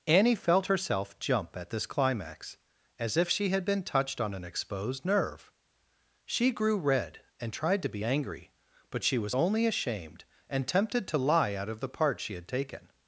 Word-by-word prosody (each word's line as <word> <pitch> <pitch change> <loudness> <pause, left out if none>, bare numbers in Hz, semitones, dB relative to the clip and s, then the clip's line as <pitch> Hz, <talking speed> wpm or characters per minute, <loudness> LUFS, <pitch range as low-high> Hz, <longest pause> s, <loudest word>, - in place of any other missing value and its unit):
Annie 200 +9 +7
felt 185 -1 +3
herself 165 - 0
jump 110 - -1
at 90 -1 -9
this 110 -1 -1
climax, 120 - -2 0.4
as 115 +1 -1
if 175 +1 +4
she 200 +2 +2
had 190 -1 +1
been 200 -1 +1
touched 135 -5 0
on 105 -3 -1
an 95 -2 -8
exposed 105 - -4
nerve. 200 +2 0 0.7
She 255 +2 +3
grew 215 -2 +1
red, 135 -8 0 0.2
and 115 -1 -4
tried 185 - 0
to - - 0
be 105 0 -5
angry, 135 +5 -2 0.4
but - - -4
she 130 - +3
was 105 +1 -2
only 195 - +3
ashamed 110 - -2 0.2
and 135 -1 -1
tempted 200 - +1
to 150 - +1
lie 140 -5 +3
out 100 +1 -4
of 110 0 -6
the - - -3
part - - 0
she - - -4
had 90 -1 -11
taken. 135 +2 -5
135 Hz, 190 wpm, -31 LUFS, -, 0.7 s, Annie